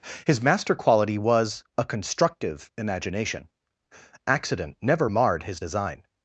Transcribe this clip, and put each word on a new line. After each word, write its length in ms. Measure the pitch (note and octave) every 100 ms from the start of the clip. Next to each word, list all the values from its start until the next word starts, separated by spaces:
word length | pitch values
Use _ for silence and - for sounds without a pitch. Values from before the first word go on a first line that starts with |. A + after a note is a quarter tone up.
| - -
His 160 | - B2
master 340 | B2+ F#3+ -
quality 420 | F3 - A2+ G#2 G#2
was 460 | G#2+ A#2 A2 - _ -
a 80 |
constructive 840 | C#3+ A2+ - - E3 - F#2 D2+ - -
imagination. 720 | G#2+ F#2 F#2 G2 A2 - D#2 _ _ _ _ - - - -
Accident 500 | C#3+ - B2+ D#2 -
never 280 | A#2 E3 B2+
marred 380 | G#2 A#2+ E2+
his 160 | - F2+
design. 480 | F2 G#2 G2 C#2+ _ _